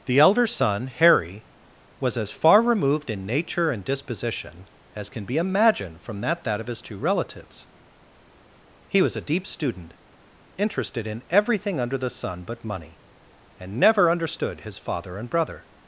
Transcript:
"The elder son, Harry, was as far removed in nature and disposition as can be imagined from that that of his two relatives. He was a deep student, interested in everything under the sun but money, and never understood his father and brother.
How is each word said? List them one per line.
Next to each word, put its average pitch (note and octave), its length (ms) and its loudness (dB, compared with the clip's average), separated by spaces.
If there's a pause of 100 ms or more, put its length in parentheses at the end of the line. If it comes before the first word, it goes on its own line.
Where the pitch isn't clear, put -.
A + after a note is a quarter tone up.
"The B2+ 140 4
elder G#3 280 6
son, A2 400 0
Harry, A2 580 2 (540)
was B2+ 180 0
as A2 140 -2
far G3 320 6
removed D#3 460 0
in F#2+ 180 -4
nature D#3+ 420 -2
and G#2+ 140 -4
disposition A2 840 -6 (280)
as G#2 160 -8
can G#2 140 -8
be A#2+ 120 -2
imagined F#3 640 0
from G2+ 200 -8
that D3 220 -4
that G#2+ 160 0
of A2 80 -6
his A#2+ 140 -6
two - 160 -10
relatives. D3 720 -4 (1200)
He G3 140 2
was C3+ 140 2
a G2 140 -6
deep F3+ 180 -2
student, F2+ 480 -6 (640)
interested B2+ 480 -2
in A2 240 -6
everything G3+ 500 2
under B2 180 -2
the B2 120 -2
sun F2+ 340 -6
but A#2 200 -8
money, F2 380 -8 (580)
and F#2+ 200 -6
never F#3+ 300 6
understood D#3 520 -2
his G#2 180 -10
father F#2 380 -6
and A#2 120 -8
brother. C#3 380 -2 (200)